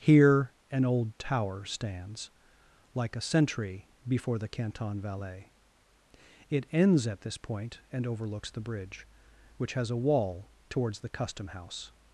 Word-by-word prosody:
Here 140 Hz, -4 st, +10 dB, 0.2 s
an 135 Hz, -1 st, +3 dB
old 120 Hz, -3 st, +1 dB
tower 100 Hz, -7 st, -2 dB
stands 100 Hz, 0 st, -7 dB, 0.6 s
like 120 Hz, -2 st, -2 dB
a 120 Hz, -, -5 dB
sentry 110 Hz, -, +1 dB, 0.2 s
before 125 Hz, -2 st, 0 dB
the 110 Hz, -, -5 dB
Canton 105 Hz, -2 st, -5 dB
Valais; 95 Hz, -1 st, -9 dB, 1.0 s
it 140 Hz, -4 st, +1 dB
ends 165 Hz, -4 st, +7 dB
at 105 Hz, -5 st, -4 dB
this 110 Hz, -, -6 dB
point 115 Hz, 0 st, -8 dB
and 125 Hz, -2 st, -3 dB
overlooks 110 Hz, -3 st, -5 dB
the 115 Hz, -, -8 dB
bridge, 100 Hz, -4 st, -8 dB, 0.5 s
which 125 Hz, -, -3 dB
has 120 Hz, -3 st, -1 dB
a 120 Hz, -, 0 dB
wall 115 Hz, -8 st, +2 dB, 0.2 s
towards 115 Hz, -6 st, -1 dB
the 120 Hz, -, -9 dB
custom 110 Hz, -5 st, -6 dB
house. 90 Hz, -3 st, -10 dB
115 Hz, 145 wpm, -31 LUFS, 100-125 Hz, 1.0 s, Here